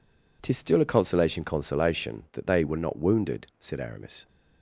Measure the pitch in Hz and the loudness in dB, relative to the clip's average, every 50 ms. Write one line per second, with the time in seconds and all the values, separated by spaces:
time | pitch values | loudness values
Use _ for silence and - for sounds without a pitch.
0 | _ _ _ _ _ _ _ _ - - 123 - - - 160 170 151 - - 113 | _ _ _ _ _ _ _ _ -2 -2 -2 -2 2 2 4 4 4 4 4 2
1 | 92 - - 87 85 80 - 85 78 - 82 76 71 - 69 73 82 85 80 - | 2 4 4 2 4 2 2 -4 -4 -2 -2 -2 -2 -2 0 2 2 2 2 0
2 | - - 55 53 53 _ - - - - 92 87 80 73 78 80 82 76 - - | -4 -6 -8 -10 -12 _ -12 -8 -2 2 2 2 2 2 -2 -2 -2 -4 -4 0
3 | 76 92 110 113 101 73 60 55 - _ _ _ - - 78 65 64 57 55 52 | 2 2 4 4 2 -2 -4 -8 -10 _ _ _ -8 -8 -6 -6 -6 -8 -10 -14
4 | 50 50 - - - _ _ _ _ _ _ _ | -14 -14 -14 -14 -16 _ _ _ _ _ _ _